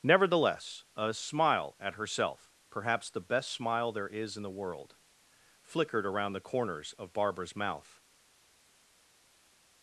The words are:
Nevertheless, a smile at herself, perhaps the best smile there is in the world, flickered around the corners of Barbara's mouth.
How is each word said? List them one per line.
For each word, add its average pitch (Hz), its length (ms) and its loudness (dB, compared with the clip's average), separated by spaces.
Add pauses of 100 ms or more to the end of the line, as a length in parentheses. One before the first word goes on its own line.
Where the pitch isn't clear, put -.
Nevertheless, 165 800 4 (100)
a 107 180 -2
smile 123 680 0
at 98 140 -6
herself, 101 580 -2 (180)
perhaps 117 400 -2
the 107 100 -6
best 120 300 -2
smile 117 400 0
there 104 160 -6
is 107 300 -6
in 104 80 -8
the 98 60 -6
world, 90 440 -8 (640)
flickered 123 460 0
around 101 280 0
the 98 60 -4
corners 92 580 -4
of 90 140 -12
Barbara's 95 440 0
mouth. 95 440 -6 (1800)